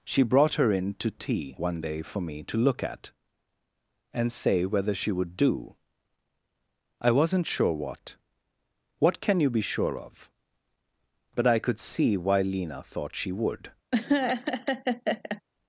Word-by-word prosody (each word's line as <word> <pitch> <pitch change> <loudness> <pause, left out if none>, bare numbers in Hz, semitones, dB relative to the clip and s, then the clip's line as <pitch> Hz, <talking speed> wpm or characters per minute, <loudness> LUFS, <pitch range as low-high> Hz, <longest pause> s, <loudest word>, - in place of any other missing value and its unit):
She 135 - +3
brought 135 +5 +5
her 110 - +4
in 95 0 -1
to - - -2
tea 65 -2 -4
one 85 -1 -3
day 80 0 -5
for 100 +4 -6
me 75 -3 -7
to 115 - -4
look 130 +2 +2
at - - -7 1.0
and 120 0 0
say 95 -6 +3
whether 100 +1 0
she 105 +2 -1
would 90 -1 -3
"do." - - +1 1.3
I 120 0 +5
wasn't 165 +7 +3
sure - - +1
what 75 -1 -8 0.8
what - - +3
can 195 -5 +2
you 140 - +4
be 115 -3 0
sure - - -1
of? - - -18 1.0
but 120 - +1
I 115 -2 +5
could - - -2
see 105 - +4
why 95 +1 +2
Lena 95 -5 -4
thought - - -8
she 90 - -3
would. 110 +3 -4
100 Hz, 145 wpm, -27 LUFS, 90-120 Hz, 1.3 s, brought